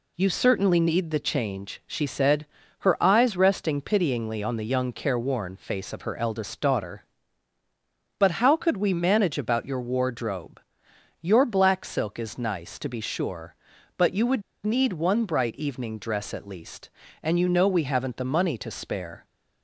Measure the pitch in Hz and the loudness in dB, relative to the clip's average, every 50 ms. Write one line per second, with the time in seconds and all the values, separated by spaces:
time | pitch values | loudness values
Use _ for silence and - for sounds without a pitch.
0 | _ _ _ - 185 196 - - - 247 247 - 196 196 175 170 165 165 156 185 | _ _ _ 0 0 0 0 4 4 4 4 6 4 4 4 4 4 4 2 0
1 | 180 160 156 147 - - - 143 117 104 98 98 98 - - - _ _ - - | 0 0 -2 -2 -2 0 -2 0 -2 -2 -4 -6 -8 -10 -14 -16 _ _ -4 -4
2 | 151 135 - - 135 139 147 147 151 _ _ _ _ _ _ _ - 196 - - | -4 -4 0 0 2 2 2 2 -2 _ _ _ _ _ _ _ 2 2 2 4
3 | - 185 202 226 254 240 185 180 185 190 190 - - 160 147 143 - - 214 196 | 4 4 4 4 4 2 2 4 4 4 4 2 -2 -2 -2 -2 -2 0 0 2
4 | 185 147 127 117 113 110 113 107 101 110 123 110 107 110 131 127 127 127 120 - | 2 2 0 0 -2 -2 -2 -2 -2 -2 -2 -2 -2 0 0 0 0 -2 -6 -4
5 | - 143 127 120 117 135 131 117 98 90 95 - - - 107 98 95 - - 95 | -2 0 0 0 0 -2 -2 -2 -2 -6 -8 -12 -6 -4 -4 -4 -4 -8 -10 -6
6 | - 113 95 - 120 113 107 113 104 - - _ - 143 131 110 90 87 95 104 | -6 -6 -4 -2 -2 -2 -2 -4 -6 -8 -8 _ 0 0 0 0 -2 -6 -12 -14
7 | _ _ _ _ _ _ _ _ _ _ _ _ _ _ _ _ _ _ _ _ | _ _ _ _ _ _ _ _ _ _ _ _ _ _ _ _ _ _ _ _
8 | _ _ _ _ 202 185 160 - 233 262 311 330 - 339 240 190 208 196 185 170 | _ _ _ _ 2 2 2 4 4 4 4 4 2 -2 0 2 0 0 2 2
9 | 175 180 202 220 214 165 - - 120 127 120 117 - 135 135 127 123 120 127 127 | 2 2 2 2 2 0 0 -4 -2 0 0 0 0 -2 -6 -4 -2 -2 0 0
10 | 127 127 120 - 120 107 98 90 80 - - - _ _ _ _ _ _ _ _ | 0 -2 -2 -4 -4 -4 -4 -4 -8 -12 -18 -20 _ _ _ _ _ _ _ _
11 | _ _ _ _ - 170 208 240 277 240 196 190 190 190 190 - - - - 147 | _ _ _ _ 0 4 4 4 4 4 4 4 4 4 4 0 -4 -6 -2 -2
12 | 113 104 _ - 113 110 - - 120 113 98 87 85 - - - - 123 123 113 | -2 -2 _ -6 -6 -6 -6 -4 -4 -4 -4 -6 -8 -12 -12 -8 -8 -6 -6 -6
13 | 107 - - - 147 107 92 82 82 82 _ _ _ _ - - _ _ _ - | -6 -6 -6 -4 -4 -4 -4 -8 -10 -14 _ _ _ _ -20 -20 _ _ _ 0
14 | 180 165 - 190 233 240 262 220 - _ _ _ - 214 220 254 262 247 185 151 | 0 0 2 0 0 0 0 -2 -2 _ _ _ -4 -2 0 2 0 0 0 0
15 | 160 180 202 233 226 170 165 139 123 120 - - 151 143 123 131 123 113 110 107 | 0 0 2 0 0 0 0 0 0 -2 -2 -4 -4 -4 -4 -4 -6 -6 -6 -6
16 | - 113 107 104 101 - - 95 - 101 98 87 82 - - - - - _ _ | -4 -4 -4 -4 -4 -6 -8 -8 -8 -10 -12 -12 -12 -14 -16 -18 -20 -20 _ _
17 | - - - _ - 160 175 175 175 180 175 175 185 202 185 175 147 131 147 127 | -20 -20 -20 _ -2 0 0 2 2 2 4 4 4 4 4 2 0 2 0 0
18 | 123 131 120 - 127 127 139 170 190 180 131 107 - 113 - - - - 110 95 | -2 -2 -6 -4 -4 0 0 0 0 0 -2 -4 -6 -10 -10 -10 -6 -6 -4 -4
19 | 90 82 85 - _ _ _ _ _ _ _ _ | -4 -8 -12 -16 _ _ _ _ _ _ _ _